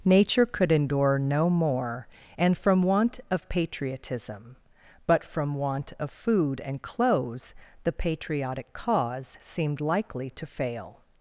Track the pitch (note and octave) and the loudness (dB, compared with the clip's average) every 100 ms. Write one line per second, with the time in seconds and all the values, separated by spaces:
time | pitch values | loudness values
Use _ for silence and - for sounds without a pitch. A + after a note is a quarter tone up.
0 | F#3 F#3+ G#3 - A#3 - F3+ D#3 C#3 C#3+ | 6 6 6 4 2 2 2 4 2 2
1 | C#3 C#3 C#3 C#3+ E3+ F3 D#3+ B2+ B2 A#2+ | 2 2 2 2 2 2 2 0 -4 -8
2 | - - - - F3+ F3+ G3+ F#3+ F3+ G3 | -12 -20 -20 0 2 4 4 4 4 2
3 | A#3 - - F#3 _ F3+ E3 - C3+ C3 | 2 -2 -4 -4 _ -2 -2 -4 -6 -6
4 | - B2 - G#2 A#2 C3 _ _ - - | -6 -6 -6 -14 -16 -20 _ _ -20 -8
5 | - E3 - - D3 C#3+ C#3 C#3 - - | 2 2 2 -4 -2 -2 -2 -4 -6 -8
6 | C#3+ - - G#3+ D3 C3 C#3 C#3 - - | -8 -4 0 2 2 -2 -6 -8 -8 -2
7 | B3 F3 C3 A#2+ - - - - - - | 2 2 0 -8 -12 -16 -20 -6 -6 -2
8 | F3 D#3 - D3 C3 C3 - - - G#3 | -2 -2 -4 -4 -4 -6 -10 -8 0 0
9 | A#2+ B2+ C3 - - - D3+ D3 D3+ F3+ | 0 -4 -12 -16 -10 -4 -2 -2 0 -2
10 | A3 - C3 - - - B2+ A#2 F2 - | -2 -8 -8 -10 -12 -6 -4 -4 -12 -18
11 | _ _ | _ _